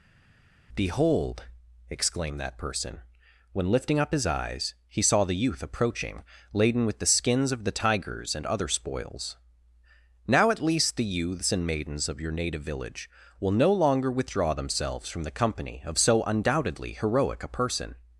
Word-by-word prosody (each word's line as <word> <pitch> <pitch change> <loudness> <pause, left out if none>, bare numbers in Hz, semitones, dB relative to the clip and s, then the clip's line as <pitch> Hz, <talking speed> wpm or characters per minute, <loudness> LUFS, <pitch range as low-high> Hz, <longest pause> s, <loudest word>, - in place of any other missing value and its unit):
"Behold," 100 - +1 0.4
exclaimed 75 -4 -1
that 65 -1 -7
person, - - -5 0.5
when, 95 +6 -1
lifting 130 +5 +2
up 145 +2 0
his 150 -4 +2
eyes, 65 -5 -2
he - - -3
saw 105 -1 +6
the 95 -1 -2
youth 130 +8 -1
approaching 120 -2 -3 0.3
laden 115 +3 +3
with 105 -3 -3
the - - -5
skins 125 +8 +5
of 120 -6 -5
the - - -1
tigers 105 - 0
and - - -8
other - - -2
spoils, 60 - -4 0.9
"now 220 +3 +7
at 225 - +1
least 160 0 +3
the 125 - 0
youths 90 -1 -1
and 90 -5 -1
maidens 75 -2 -2
of 70 - -8
your 80 0 -5
native 80 -1 -4
village 70 -3 -8 0.3
will 95 -1 +1
no 150 - +5
longer 135 -8 +3
withdraw 130 0 0
themselves 65 -2 -3
from 85 - -6
the 75 - -7
company 70 - -3
of 85 0 -2
so 115 +5 +6
undoubtedly 100 - 0
heroic 120 +6 0
a - - -8
person." 125 - -3
100 Hz, 160 wpm, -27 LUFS, 75-125 Hz, 0.9 s, now